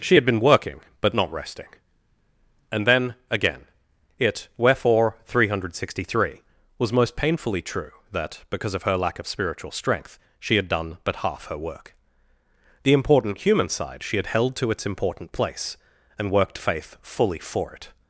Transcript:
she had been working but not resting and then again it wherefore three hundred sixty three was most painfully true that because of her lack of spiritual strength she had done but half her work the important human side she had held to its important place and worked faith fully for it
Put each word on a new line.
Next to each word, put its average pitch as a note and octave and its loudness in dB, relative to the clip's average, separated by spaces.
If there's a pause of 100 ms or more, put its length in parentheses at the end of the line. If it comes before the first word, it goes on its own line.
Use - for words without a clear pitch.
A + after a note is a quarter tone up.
she - 6
had C3+ 6
been A#2 2
working A2 4 (220)
but G#2 2
not F#2 0
resting - -10 (1040)
and G#2+ -2
then B2 2 (140)
again F#2 -2 (580)
it - -2
wherefore A#2 4
three A#2 2
hundred F#2 -4
sixty - -8
three G#2 -2 (360)
was A2 -2
most A#2+ 2
painfully B2+ -2
true D#2+ -8 (200)
that E2+ -6 (100)
because G2+ -4
of F#2 -6
her F#2+ 2
lack F2+ -2
of - -12
spiritual - -6
strength - -4 (180)
she - 0
had F#2+ 0
done E2 -4
but F#2 -2
half D#2+ -4
her D#2 -8
work D#2 -10 (880)
the C#3 6
important B2+ 4
human F3 2
side - -8
she - -2
had F#2+ -2
held B2+ 0
to A2+ -2
its - -6
important F#2 -4
place - -6 (400)
and G2+ -4
worked G2 2
faith - -4
fully F#2 -2
for - -6
it - -18 (200)